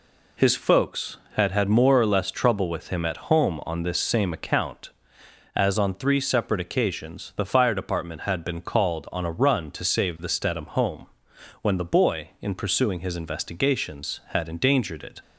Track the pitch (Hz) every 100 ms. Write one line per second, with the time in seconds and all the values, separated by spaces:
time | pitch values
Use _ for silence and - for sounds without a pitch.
0 | _ _ _ - 127 - - 160 90 -
1 | - - _ - 98 101 101 110 131 131
2 | 110 98 - - 123 104 90 82 - 90
3 | 82 76 - 160 120 78 - 85 85 85
4 | - 113 95 82 - 139 78 62 - _
5 | _ _ - - _ - 98 98 98 92
6 | 135 139 - 123 - 95 87 - 110 -
7 | 80 85 - - 101 127 123 98 - 92
8 | 82 80 - 90 82 85 - 117 95 82
9 | - 90 87 87 139 104 78 - 87 -
10 | 95 82 87 - 95 85 82 131 107 80
11 | - _ _ - - - 107 95 85 175
12 | 165 82 76 _ 110 95 101 - 120 90
13 | 90 85 80 80 - 85 139 131 - 71
14 | 76 - - 90 82 85 131 139 - 78
15 | - - _